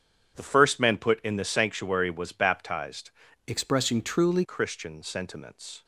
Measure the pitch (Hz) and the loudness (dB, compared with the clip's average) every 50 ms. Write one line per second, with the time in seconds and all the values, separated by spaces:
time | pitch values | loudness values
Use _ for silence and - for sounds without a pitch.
0 | _ _ _ _ _ _ _ - - - - 139 143 139 - - 123 117 107 90 | _ _ _ _ _ _ _ -16 -10 4 6 6 6 6 6 4 4 4 4 4
1 | - 117 110 - - 107 107 98 95 - - 117 110 107 - - 110 92 95 92 | 2 2 2 2 0 -4 -2 -2 -2 0 2 2 2 2 0 -6 -4 0 0 0
2 | 92 90 82 87 87 85 - - 98 95 92 - - - 87 80 71 69 - - | 0 0 -2 -4 -8 -8 -2 0 2 2 2 0 -4 -8 -6 -6 -6 -10 -12 -16
3 | - - _ _ - - _ _ _ - 110 - - - 143 131 123 - 123 113 | -18 -18 _ _ -20 -20 _ _ _ -8 -8 -6 -2 0 0 0 2 0 -2 -2
4 | - - - - 170 175 175 185 180 - - - 110 - - - - 82 78 78 | -2 -2 0 2 2 2 2 0 -2 -2 -2 -4 -4 -4 -4 -12 -12 -12 -12 -12
5 | 78 - - 95 92 87 - 78 65 60 - _ - - - - _ | -12 -8 -8 -8 -8 -8 -10 -14 -14 -16 -18 _ -18 -18 -18 -18 _